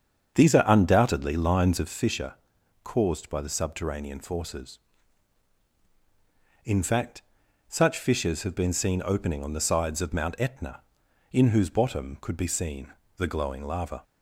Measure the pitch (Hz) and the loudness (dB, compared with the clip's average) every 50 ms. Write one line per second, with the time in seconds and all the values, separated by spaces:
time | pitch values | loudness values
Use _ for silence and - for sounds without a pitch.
0 | _ _ _ _ _ _ _ - 147 160 131 135 - - 110 107 92 85 95 101 | _ _ _ _ _ _ _ 6 6 8 8 6 6 8 6 6 6 6 6 6
1 | 120 - - 69 69 71 76 85 82 85 90 92 90 92 87 - 78 - - - | 6 4 0 -2 -2 -2 -2 0 2 2 2 4 4 2 2 0 -4 -6 -4 -4
2 | - 113 - - 69 67 - _ _ _ _ _ _ _ _ _ _ - - 127 | -2 -2 -2 -4 -8 -10 -12 _ _ _ _ _ _ _ _ _ _ -4 0 0
3 | 110 90 78 - - - - 73 73 73 - - 80 76 - - 82 78 73 73 | 2 2 0 -4 -6 -8 -6 -6 -6 -6 -4 -4 -4 -4 -4 -6 -6 -6 -6 -6
4 | 73 71 69 69 - - 90 85 82 - - 71 64 - - _ _ _ _ _ | -8 -10 -12 -12 -10 -8 -6 -6 -6 -8 -10 -12 -14 -14 -20 _ _ _ _ _
5 | _ _ _ _ _ _ _ _ _ _ _ _ _ _ _ _ _ _ _ _ | _ _ _ _ _ _ _ _ _ _ _ _ _ _ _ _ _ _ _ _
6 | _ _ _ _ _ _ _ _ _ _ _ _ _ 117 101 98 90 - 113 120 | _ _ _ _ _ _ _ _ _ _ _ _ _ 0 0 0 2 2 0 -2
7 | - - _ - _ _ _ _ _ _ _ _ _ _ - - 165 165 165 - | -2 -4 _ -20 _ _ _ _ _ _ _ _ _ _ 0 2 2 2 2 -2
8 | - - 123 - - 87 82 - - 98 85 - 90 90 87 - - 98 92 90 | 0 0 0 0 0 -2 -2 -2 -6 -6 -2 0 -2 0 0 0 0 0 -2 -2
9 | - 87 98 101 - 87 78 71 71 73 76 76 - - 90 82 82 80 78 82 | 0 -2 -2 0 0 -2 -4 -2 -6 -6 -6 -4 -2 0 0 0 0 -2 -4 -4
10 | 90 78 - 82 76 82 82 - 120 131 - - 80 67 - - _ _ _ _ | -4 -4 -2 -4 -4 -4 -2 -4 -4 -4 -4 -8 -12 -12 -12 -16 _ _ _ _
11 | _ _ _ _ _ _ - 127 131 123 104 110 95 80 - - 120 123 - 76 | _ _ _ _ _ _ 2 4 4 6 4 4 2 2 2 0 0 0 -2 -8
12 | 65 67 71 - - - 87 85 92 85 - - 90 80 71 67 67 - - _ | -8 -8 -12 -10 -8 -10 -6 -4 -4 -4 -4 -4 -4 -6 -6 -10 -14 -16 -20 _
13 | _ _ _ - 92 78 85 78 73 69 67 67 71 71 80 87 87 - 71 64 | _ _ _ -6 -4 -4 -2 -4 -4 -4 -6 -8 -8 -6 -6 -6 -6 -6 -8 -14
14 | - _ _ _ | -14 _ _ _